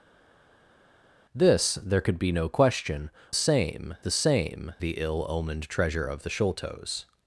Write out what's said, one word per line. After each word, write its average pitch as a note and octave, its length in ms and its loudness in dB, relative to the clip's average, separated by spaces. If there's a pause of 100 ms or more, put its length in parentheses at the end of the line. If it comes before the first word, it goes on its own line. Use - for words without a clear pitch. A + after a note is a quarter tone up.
(1300)
This, C3+ 400 4
there F#2+ 260 2
could F2 180 0
be F#2 140 2
no E2 160 0
question, D#2+ 640 2 (220)
same E2+ 680 0
the F#2+ 80 -4
same G2+ 680 0
the E2 240 -4
ill D#2 260 -2
omened D#2 360 -4
treasure D#2+ 420 -2
of C#2+ 160 -8
the - 80 -8
Sholtos. - 760 -4 (220)